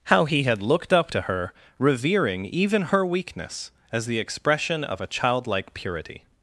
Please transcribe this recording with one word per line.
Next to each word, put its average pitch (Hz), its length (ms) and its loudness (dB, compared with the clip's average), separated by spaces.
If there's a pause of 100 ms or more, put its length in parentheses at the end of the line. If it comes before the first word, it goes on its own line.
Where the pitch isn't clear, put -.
How 185 200 6
he 143 180 2
had 117 180 2
looked 143 300 0
up 170 200 4
to 98 120 0
her, 92 300 -4 (260)
revering 127 680 0
even 196 360 0
her 190 220 2
weakness - 680 -6 (200)
as 113 160 -2
the 117 120 -2
expression 151 640 0
of 95 160 -6
a 95 60 -4
childlike 120 680 0
purity. 80 480 -8 (200)